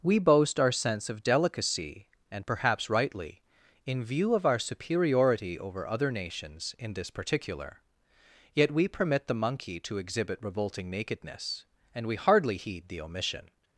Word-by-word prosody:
We 190 Hz, +5 st, +5 dB
boast 150 Hz, -7 st, +6 dB
our 130 Hz, -1 st, +6 dB
sense 115 Hz, -3 st, -1 dB
of 110 Hz, -3 st, -7 dB
delicacy, 95 Hz, -2 st, +1 dB, 0.2 s
and 100 Hz, -2 st, -9 dB
perhaps -, -, +1 dB
rightly, -, -, -1 dB, 0.4 s
in 130 Hz, -1 st, -3 dB
view 165 Hz, -, 0 dB
of 220 Hz, -, +3 dB
our 125 Hz, -, +5 dB
superiority 130 Hz, -, +2 dB
over 95 Hz, -2 st, -8 dB
other 135 Hz, +6 st, 0 dB
nations 85 Hz, -6 st, -7 dB
in 110 Hz, -5 st, -9 dB
this 90 Hz, -1 st, -7 dB
particular; -, -, -5 dB, 0.7 s
yet 150 Hz, 0 st, +6 dB
we 165 Hz, +5 st, +3 dB
permit 145 Hz, -9 st, 0 dB
the 125 Hz, -, 0 dB
Monkey 110 Hz, -5 st, -3 dB
to 105 Hz, -3 st, -5 dB
exhibit 95 Hz, +4 st, -4 dB
revolting 100 Hz, -2 st, -5 dB
nakedness, 105 Hz, +4 st, -6 dB, 0.3 s
and 120 Hz, -2 st, -6 dB
we 115 Hz, -, -1 dB
hardly 190 Hz, -, +5 dB
heed 90 Hz, -1 st, -9 dB
the 90 Hz, -5 st, -9 dB
omission! 85 Hz, +4 st, -4 dB
110 Hz, 150 wpm, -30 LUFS, 95-140 Hz, 0.7 s, boast